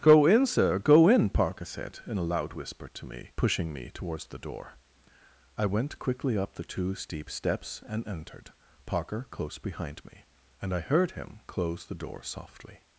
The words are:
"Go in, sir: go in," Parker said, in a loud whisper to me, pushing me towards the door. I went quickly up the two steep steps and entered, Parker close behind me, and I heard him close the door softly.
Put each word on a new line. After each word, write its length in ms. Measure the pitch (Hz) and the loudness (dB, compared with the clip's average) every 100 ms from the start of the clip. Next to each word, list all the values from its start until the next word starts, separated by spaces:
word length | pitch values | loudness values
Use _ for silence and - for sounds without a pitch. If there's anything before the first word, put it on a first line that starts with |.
"Go 240 | 156 151 | 10 8
in, 220 | 147 226 269 | 8 6 4
sir: 320 | - 92 92 | 2 2 2
go 280 | 104 156 165 | 6 8 8
in," 220 | 247 107 | 6 4
Parker 340 | - 85 - | 2 2 -2
said, 360 | 85 - - - - | -10 -8 -10 -12 -6
in 100 | 104 | -2
a 60 | |
loud 300 | 85 85 76 | 0 -2 -2
whisper 360 | 80 69 - 71 | -8 -10 -12 -14
to 180 | - 65 | -12 -12
me, 260 | 58 - - | -12 -10 -2
pushing 380 | 117 - 82 | 0 0 -4
me 160 | 71 60 | -6 -10
towards 380 | - 87 80 - | -8 -8 -8 -8
the 100 | - | -12
door. 360 | 76 57 - - _ _ _ _ _ _ _ - | -10 -10 -12 -20 _ _ _ _ _ _ _ -2
I 80 | 104 | 0
went 340 | 104 143 - | 0 -2 -4
quickly 380 | - 127 135 107 | -4 -2 0 0
up 160 | 98 | -2
the 100 | - | -6
two 300 | - - 92 | -8 -2 -2
steep 360 | 95 - 78 76 | -2 -6 -8 -8
steps 540 | - 92 92 - - - | -4 -2 -2 -6 -16 -8
and 220 | 107 113 | -6 -6
entered, 440 | 85 80 - - _ _ _ - | -8 -10 -16 -20 _ _ _ -4
Parker 420 | 90 82 110 131 | -4 -2 -8 -8
close 280 | - 76 - | -6 -6 -6
behind 480 | 104 - 78 76 - | -8 -6 -8 -8 -16
me, 180 | - _ _ _ _ | -20 _ _ _ _
and 120 | 95 | -4
I 60 | 90 | -4
heard 320 | - 156 185 | 0 0 0
him 300 | - - - - | -4 -12 -14 -8
close 380 | - 85 85 - | -2 -2 -4 -8
the 80 | |
door 280 | 87 78 50 | -10 -10 -10
softly. 640 | - - - - - - _ | -10 -12 -14 -18 -20 -20 _